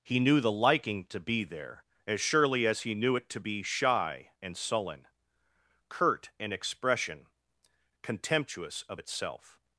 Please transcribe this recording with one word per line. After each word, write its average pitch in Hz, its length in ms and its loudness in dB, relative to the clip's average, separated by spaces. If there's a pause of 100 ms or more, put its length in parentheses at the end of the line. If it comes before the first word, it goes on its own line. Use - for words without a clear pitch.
He 123 160 0
knew 139 220 6
the 113 100 4
liking 110 540 2
to - 140 -10
be 113 240 -2
there 73 400 -10 (240)
as 104 120 0
surely 135 460 2
as 110 160 2
he 113 140 -4
knew 123 200 2
it 120 160 -2
to 113 100 -8
be 104 260 -6
shy 90 680 0 (100)
and 90 160 -10
sullen, 85 520 -4 (800)
curt - 400 0 (100)
in 107 120 -4
expression, 98 760 -2 (760)
contemptuous 113 840 -4
of - 180 -12
itself. - 600 -10 (180)